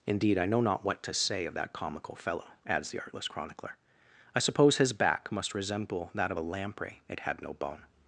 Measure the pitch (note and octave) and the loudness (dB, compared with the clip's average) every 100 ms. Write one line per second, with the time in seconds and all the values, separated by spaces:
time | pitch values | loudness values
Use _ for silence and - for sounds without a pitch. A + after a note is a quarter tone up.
0 | - G#2 G#2+ F#2 F#2 A#2 A#2 F#2+ G2 F2+ | 0 4 4 4 4 4 4 2 0 -2
1 | - - - G2+ D#2+ D#2 - - D#2+ D2+ | -4 -2 -2 -2 -4 -4 -6 -6 -6 -6
2 | - - - E2+ - - - D2+ - - | -10 -6 -4 -4 -6 -16 -2 -2 -2 -8
3 | - - - - D2+ - - - _ _ | -8 -10 -8 -6 -8 -10 -12 -14 _ _
4 | - - - B2 - - D3 - C3 G#2 | -20 -20 -2 0 2 8 8 8 2 4
5 | F#2 - - G#2 - G#2 G2 G#2 G#2 F#2 | 2 2 -2 -4 -4 -4 -2 -2 -2 -4
6 | F2 G#2 F#2 F2 E2 F#2+ G2 - F2+ - | -4 -2 0 0 -2 -4 -6 -6 -10 -10
7 | - - - C#2+ D2+ C#2+ C#2+ D2 - _ | -12 -6 -4 -4 -8 -6 -6 -6 -18 _